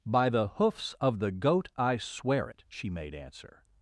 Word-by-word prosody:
'By 125 +3 +4
the 115 -3 +2
hoofs 215 - 0
of 130 -7 +2
the 105 -2 0
goat 150 - +2
I 125 -1 +2
swear 130 +5 -1
it,' - - -18
she - - -8
made 75 -4 -8
answer. 70 -3 -15
120 Hz, 190 wpm, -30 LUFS, 95-135 Hz, -, By